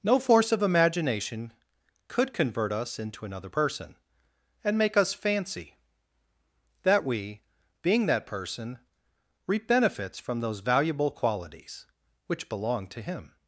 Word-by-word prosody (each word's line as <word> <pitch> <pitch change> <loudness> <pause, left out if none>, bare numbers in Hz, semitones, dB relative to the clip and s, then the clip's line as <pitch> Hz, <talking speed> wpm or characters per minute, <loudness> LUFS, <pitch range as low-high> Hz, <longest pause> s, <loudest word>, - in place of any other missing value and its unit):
No 245 +7 +5
force 230 -3 +6
of 220 -2 +2
imagination 150 - +2 0.5
could 260 +2 0
convert 110 - 0
us 120 +3 -4
into 110 -1 -9
another 95 -2 -9
person, 150 +6 -2 0.7
and 210 0 +1
make 215 0 +2
us 195 -1 +5
fancy, 205 - -3 1.1
that 200 -2 +5
we, 105 -4 -4 0.4
being 215 +5 +3
that - - +2
person, 110 +5 -7 0.7
reap 215 +4 -1
benefits 220 - +2
from 120 -1 -4
those 110 -3 -4
valuable 145 +5 +2
qualities, 100 -9 -5 0.4
which - - -5
belong 110 -1 -3
to 115 +5 -12
him. - - -9
130 Hz, 130 wpm, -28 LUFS, -, 1.1 s, force